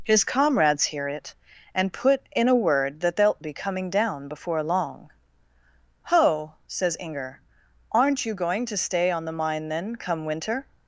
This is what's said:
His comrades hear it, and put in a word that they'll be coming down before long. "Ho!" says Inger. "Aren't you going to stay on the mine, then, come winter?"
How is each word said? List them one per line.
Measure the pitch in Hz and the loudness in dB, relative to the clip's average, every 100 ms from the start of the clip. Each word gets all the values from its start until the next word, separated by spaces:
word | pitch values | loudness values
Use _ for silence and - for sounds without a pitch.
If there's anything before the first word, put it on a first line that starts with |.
His | - 214 | 4 2
comrades | - 254 294 240 151 147 | 2 2 2 4 4 2
hear | - 147 143 | -2 -4 -6
it, | 147 - - _ - - | -6 -10 -18 _ -20 -6
and | 190 190 | -2 -2
put | - 262 269 _ | 2 2 2 _
in | - 240 | 0 4
a | |
word | 247 190 139 139 151 | 4 4 2 0 -2
that | 175 170 | -2 2
they'll | 208 - | 2 2
be | 151 | -8
coming | 143 202 185 185 | -8 -6 -4 -2
down | 190 220 143 139 | 0 0 -4 -10
before | 151 - 160 | -10 -4 -2
long. | 156 185 147 131 - _ _ _ _ _ _ _ _ _ - | 0 -2 -2 -8 -20 _ _ _ _ _ _ _ _ _ 2
"Ho!" | 349 226 156 156 _ _ | 4 6 2 -6 _ _
says | - 180 160 | -2 -2 -2
Inger. | 170 143 131 135 _ _ _ _ _ | -8 -8 -8 -12 _ _ _ _ _
"Aren't | 220 285 277 226 | 2 2 2 -4
you | |
going | 190 175 202 240 | -2 -2 -2 -4
to | 202 | -4
stay | - 175 180 | -2 0 2
on | 170 165 | 0 -4
the | |
mine, | 165 156 156 156 | -2 -2 -2 -4
then, | 160 196 | -4 -4
come | 233 - 165 156 | -8 -4 -4 -2
winter?" | 156 208 247 - _ | -4 -4 -6 -8 _